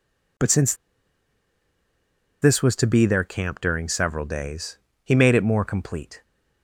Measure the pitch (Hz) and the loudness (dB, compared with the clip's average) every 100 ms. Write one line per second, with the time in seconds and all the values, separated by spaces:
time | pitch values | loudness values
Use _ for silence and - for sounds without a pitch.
0 | _ _ _ _ 127 151 139 - _ _ | _ _ _ _ 0 2 0 -4 _ _
1 | _ _ _ _ _ _ _ _ _ _ | _ _ _ _ _ _ _ _ _ _
2 | _ _ _ _ 147 - 131 - 113 117 | _ _ _ _ 0 2 0 0 2 4
3 | 110 98 90 - 90 82 90 82 82 - | 4 2 -2 -6 -6 -4 -4 -4 -4 -4
4 | 87 78 76 76 71 76 - - _ _ | -4 -4 -8 -8 -8 -10 -14 -18 _ _
5 | - 131 131 120 104 110 98 98 - 82 | 0 4 6 4 2 -2 -2 -6 -6 -12
6 | - - _ _ _ _ | -12 -20 _ _ _ _